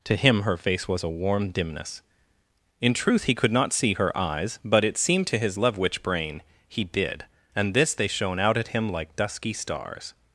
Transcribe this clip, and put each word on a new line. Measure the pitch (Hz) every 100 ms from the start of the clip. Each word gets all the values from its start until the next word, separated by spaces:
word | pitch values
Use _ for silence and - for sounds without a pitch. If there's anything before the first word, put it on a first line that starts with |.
To | -
him | 104 139 107
her | 104 87
face | - 92 -
was | 90
a | 85
warm | 82 95 101 101
dimness. | 87 82 73 - - _ _ _ _ _ _ _ _
In | 120
truth, | 123 - 240
he | -
could | 120 117
not | 120 135
see | - 117
her | 95 95 -
eyes, | 87 76 101 -
but | 110 107
it | 104 -
seemed | - 180 185
to | -
his | 113 95
love | 120 98
witch | 90 -
brain | - 87 78 76 - _ _
he | -
did | 92 98 82 - - _ _ 104
and | 101
this | 110 156
they | - 101
shone | - 98 92
out | 104 113
at | 113
him | 117 110
like | 85 80 -
dusky | 104 - 113
stars. | 107 - 73 50 50 - _ _